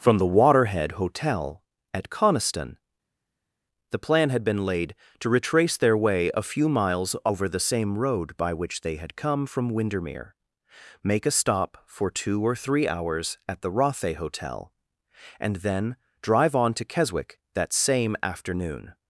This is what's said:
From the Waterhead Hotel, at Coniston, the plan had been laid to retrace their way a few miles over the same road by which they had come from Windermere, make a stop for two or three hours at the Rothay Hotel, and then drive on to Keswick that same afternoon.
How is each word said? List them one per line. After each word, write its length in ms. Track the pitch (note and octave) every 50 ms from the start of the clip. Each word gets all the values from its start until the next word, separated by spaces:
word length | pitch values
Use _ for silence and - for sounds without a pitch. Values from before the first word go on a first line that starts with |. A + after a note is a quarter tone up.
From 160 | - B2 A2+
the 80 | G2 F#2
Waterhead 680 | F2+ F2+ G#2 A#2+ D3 C#3+ C3 B2 G#2+ F#2+ E2+ D2+ - F2+
Hotel, 680 | G2 F#2+ F2+ _ - D3 D#3 B2 E2+ D2 C#2 D2 - _ _ _ _ _ _ -
at 160 | F#2+ - -
Coniston, 720 | - - G#3+ G#3+ F3+ B2 - - - - C#2 B1 - _ _ _ _ _ _ _ _ _ _ _ _ _ _ _ _ _ _ _ _ _ _ _
the 80 | - A2
plan 320 | - - D#3 D#3+ D#3 C#3
had 140 | C3 A#2+ G#2+
been 200 | A2+ G#2 G2+ G2
laid 300 | F#2+ F#2 F2 F2 D2+ - _ - _ _ _
to 100 | - A#2
retrace 480 | A#2+ B2+ - - - D#3+ E3+ E3 -
their 200 | - - A#2 A2
way 340 | G#2+ A2 G#2+ G2 F2+ F2 E2
a 120 | - - G2+
few 240 | - - C#3+ D3+ D#3
miles 480 | D3 A#2 G2+ F#2 F2+ F2+ F#2 - - - _
over 240 | A2+ G#2 F2+ G2 F#2
the 100 | E2+ F2+
same 400 | - - B2+ A#2 A2 G#2 G2+ G#2
road 380 | B2+ C#3 B2+ F#2+ E2+ D2 -
by 180 | - E2 F2 E2+
which 280 | D#2+ F2 E2+ - -
they 120 | - E2 D#2
had 220 | D#2 E2 D#2+ -
come 300 | - - D3+ D3 C#3+ C#3
from 280 | C3+ - C3+ B2 A#2+ A2
Windermere, 640 | A2 A2 G#2+ G2+ F#2+ E2+ D2+ C2+ B1+ A#1+ - _ _ _ _ _ _ _ _ - - - - - _
make 240 | - G2+ G#2 G#2+ -
a 60 | D3
stop 440 | - - - C3+ G#2 F#2+ F2+ - - - _
for 220 | _ - - G2+ F2+
two 320 | _ - - G#2+ G2+ G#2
or 140 | G#2+ A#2 B2
three 320 | A#2 - C3+ C#3 D3 D3+
hours 500 | - E2+ F2 E2+ E2+ D#2+ E2 E2 - - _ _ -
at 140 | F#2+ -
the 80 | - F#2
Rothay 440 | F2+ A#2 C3+ C#3+ C3 - - F2 D#2+
Hotel, 580 | D#2 E2 D2+ - - - C2+ B1 G1+ G1+ _ _ _ _ _ _ _ _ _ _ - - - - _
and 160 | - G#2 G2+
then 400 | F2+ F#2+ G#2 F#2+ F#2+ G#2 A#2 B2 _ _ _ _ _
drive 320 | - G#2+ A2 A#2 D3+ E3 C#3
on 180 | B2+ A#2+ A#2 A2+
to 100 | - A#2
Keswick 560 | - - E3+ E3 C3 F#2 D#2 C2 - - _ _ _ _
that 180 | F#2+ E2+ -
same 420 | - - - - C3+ B2+ A#2 A2 G#2+ -
afternoon. 680 | - F#2+ E2+ - - - F2+ F2+ F2+ E2 D2 A1+ G1+ - - _ _